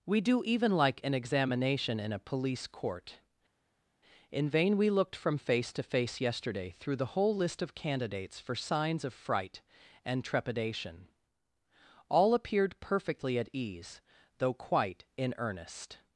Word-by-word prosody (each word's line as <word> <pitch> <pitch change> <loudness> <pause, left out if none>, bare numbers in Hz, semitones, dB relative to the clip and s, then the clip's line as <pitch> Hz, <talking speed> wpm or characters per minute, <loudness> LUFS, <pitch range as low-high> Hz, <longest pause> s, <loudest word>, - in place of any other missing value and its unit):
We 205 +5 +4
do 250 +2 +4
even 235 0 +3
like 140 -9 +4
an 140 - 0
examination 130 -2 +1
in 105 +1 -4
a 100 - -4
Police 130 +3 -3
Court. - - -7 1.1
In 145 +1 0
vain 175 +7 +5
we 210 +1 +5
looked 195 -2 +2
from 160 -3 0
face 120 -2 +1
to 140 - -3
face 120 -4 -1
yesterday 115 -7 -2
through 140 +10 -4
the 130 -3 -3
whole 205 +3 +3
list 180 -3 -1
of 180 - -4
candidates 120 - -4
for 125 - -5
signs 155 +4 -1
of 130 - -4
fright - - -3 0.4
and 125 +1 -2
trepidation. 110 -7 -3 1.0
All 190 +9 +7
appeared 200 -5 +1
perfectly 155 -10 -1
at 115 - -3
ease, 105 -11 -7 0.4
though 130 -1 +1
quite - - 0
in 130 -2 -1
earnest. 105 -8 -7
135 Hz, 150 wpm, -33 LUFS, 120-170 Hz, 1.1 s, All